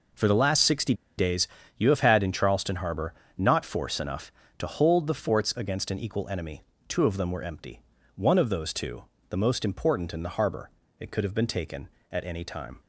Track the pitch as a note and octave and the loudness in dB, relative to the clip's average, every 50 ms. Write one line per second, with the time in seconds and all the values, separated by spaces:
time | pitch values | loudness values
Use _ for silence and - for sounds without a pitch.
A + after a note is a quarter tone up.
0 | _ _ _ - A2+ G2+ G2+ A2 C3 C#3+ D3+ - - - D#3 D3 - - A#2 - | _ _ _ 0 4 4 6 6 4 4 4 4 4 2 2 0 2 0 0 -2
1 | _ _ _ - F#2 F2+ F2+ F2+ - - - - - - _ _ G#2 B2 D3 - | _ _ _ -2 0 0 0 -2 -2 -4 -6 -20 -20 -20 _ _ 4 4 4 6
2 | - B2 A2 G#2+ G2+ F#2+ F#2 - G2+ G2 G2 F#2+ - - F#2+ F2 F#2 E2+ E2 D#2 | 6 6 6 6 4 0 0 2 2 2 2 2 0 -4 -4 -4 -4 -4 -4 -4
3 | D#2+ E2 - - _ _ _ - F#2 A#2 D3 D#3+ - - - F2 C#2+ - - - | -4 -6 -8 -12 _ _ _ 0 4 4 4 4 0 -2 -4 -4 -2 -2 -4 -4
4 | C#2+ C#2+ C#2 C#2+ - - _ _ _ _ _ _ - - - - D3 E3 F3 F3 | -4 -4 -6 -8 -10 -14 _ _ _ _ _ _ -8 -8 0 2 4 4 4 4
5 | D3+ D3 D#3 - - - A2 G#2+ G#2 - - - G2+ G2 F#2+ F#2+ - - G2 - | 2 -2 -6 -4 0 0 0 2 2 0 -4 -4 -4 -4 -4 -4 -2 -4 -4 -4
6 | A#2 G#2 - G2+ - - G2 F2+ E2 D#2 D2+ - _ _ _ _ _ _ - F3 | -4 -4 -4 -4 -4 -4 -6 -6 -6 -8 -10 -12 _ _ _ _ _ _ 0 2
7 | D#3+ A2+ G2 G2 F#2 F2 F2+ E2+ C2+ E2+ D#2+ - - B1+ A1+ - _ _ _ _ | 2 2 2 0 -2 -2 -2 -4 -6 -8 -10 -10 -14 -16 -16 -16 _ _ _ _
8 | _ _ _ - F#2+ B2+ F#3 F#3+ D3 A2 G2 E2+ D#2 D#2 - - - C2+ A#1+ A1+ | _ _ _ 0 2 4 4 4 4 2 0 -2 -2 -6 -6 -6 -6 -6 -8 -10
9 | - _ _ _ _ _ - F#2+ G#2 A#2+ B2+ - - G#2 F#2+ - - D#3+ C#3+ G2 | -14 _ _ _ _ _ -2 0 0 0 0 0 -2 -4 -4 0 0 0 0 0
10 | F2 E2 - E2 E2 F2 - - A2 F#2+ - - - - _ _ _ _ _ _ | -4 -6 -6 -6 -8 -6 -2 0 0 0 0 -4 -12 -16 _ _ _ _ _ _
11 | - - - - G2+ G2 G2+ A2+ A#2 A2+ - F#2+ D#2+ D2 D2 C#2 C#2 - _ _ | -14 -6 -4 -4 -4 -2 -2 -2 -2 0 -2 -4 -4 -4 -8 -10 -10 -14 _ _
12 | _ _ - F2+ E2+ F2 E2+ E2+ F2 - - E2 C2 A1+ - - _ | _ _ -8 -6 -6 -4 -6 -6 -8 -8 -8 -8 -10 -10 -14 -16 _